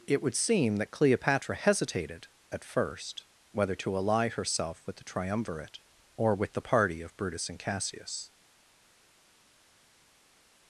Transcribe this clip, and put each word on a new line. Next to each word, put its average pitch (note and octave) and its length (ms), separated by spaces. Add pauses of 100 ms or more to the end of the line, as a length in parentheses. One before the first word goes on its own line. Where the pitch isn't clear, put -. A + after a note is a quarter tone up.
It C#3 140
would B2 140
seem C3 420
that G#2 140
Cleopatra C3+ 640
hesitated, E2+ 720 (240)
at F#2+ 120
first, - 640 (260)
whether G2 260
to G2 200
ally G#2+ 320
herself - 580
with F#2+ 80
the - 80
Triumvirate, F#2 800 (340)
or A2 200
with F#2+ 180
the G2+ 80
party F#2+ 400
of E2 160
Brutus F2 320
and E2+ 100
Cassius. - 720 (2500)